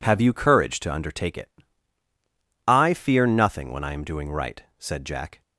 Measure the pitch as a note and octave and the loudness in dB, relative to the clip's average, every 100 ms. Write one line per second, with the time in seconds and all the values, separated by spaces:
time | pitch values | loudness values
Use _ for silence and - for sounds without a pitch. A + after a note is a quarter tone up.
0 | - G#2+ A#2+ - D3 C3 C2 - E2+ D2+ | 2 2 2 2 4 4 2 -6 -6 -4
1 | D#2 - F2 - - _ _ _ _ _ | -6 -6 -6 -8 -16 _ _ _ _ _
2 | _ _ _ _ _ _ - B2+ D#3+ F3 | _ _ _ _ _ _ 2 4 4 0
3 | - C3 B2 A2+ G#2 - C2 C2 C#2+ D2 | 2 4 4 4 2 0 -10 -8 -8 -8
4 | C#2+ D2+ D2 D2 B1+ - _ _ - D2+ | -6 -8 -6 -6 -6 -10 _ _ -10 -10
5 | C2 C2+ C#2+ - _ | -8 -8 -10 -16 _